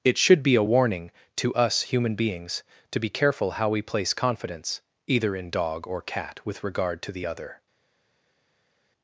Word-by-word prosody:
It 125 - +4
should 185 -5 +8
be 135 -2 +5
a 110 - +5
warning 105 -6 +2 0.3
to 125 - 0
us 120 -2 +4
human 120 -4 0
beings 90 -6 -2 0.3
to - - -2
be 110 - -1
careful 140 -5 +1
how 110 -1 0
we 105 0 +1
place 105 -4 0
confidence 110 -10 -3 0.2
either 110 -6 +2
in 90 -2 -8
dog 80 -1 -3
or 90 -2 -6
cat - - -7
with - - -7
regard 85 -3 -2
to - - -7
the 90 -2 -6
other. 85 -1 -8
105 Hz, 175 wpm, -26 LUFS, 90-120 Hz, 0.3 s, should